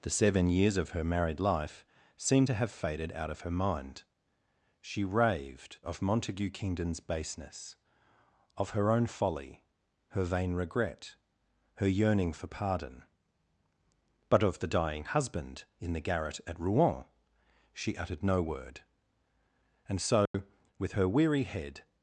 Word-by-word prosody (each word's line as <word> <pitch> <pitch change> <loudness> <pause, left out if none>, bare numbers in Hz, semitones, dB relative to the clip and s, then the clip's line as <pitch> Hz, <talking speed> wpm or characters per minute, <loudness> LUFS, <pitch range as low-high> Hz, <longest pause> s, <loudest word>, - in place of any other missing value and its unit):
The - - -6
seven 100 -4 +5
years 95 +3 +4
of 90 - 0
her 85 -4 -3
married 85 -1 0
life 90 -6 0 0.3
seemed 135 0 +5
to 135 - +1
have 120 -4 0
faded 80 -1 -4
out 80 -1 -6
of 75 - -8
her 85 - -6
mind. 85 -8 -2 0.8
She 100 - -4
raved 95 - 0
of 85 - -8
Montague 100 -1 0
Kingdon's 85 -3 -4
baseness, 80 -2 -7 0.8
of - - -2
her 105 0 +2
own 115 +1 +4
folly, 70 - -4 0.4
her 95 - -1
vain 90 0 -1
regret, 90 -1 -3 0.6
her 100 - 0
yearning 100 -2 +4
for 80 - -10
pardon; 65 -1 -4 1.3
but - - +7
of - - +2
the - - -3
dying 75 -3 0
husband 75 - -3 0.2
in 85 - -5
the 80 -2 -3
garret 80 -2 -2
at 85 0 -8
Rouen 90 +4 +3 0.7
she - - -4
uttered - - -7
no 95 -2 +3
word. 80 -2 -7 1.1
And 95 -3 -2
so, 100 -2 +3 0.3
with - - -4
her 95 -1 +3
weary 145 +2 +4
head 70 - -8
90 Hz, 140 wpm, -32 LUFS, 80-100 Hz, 1.3 s, but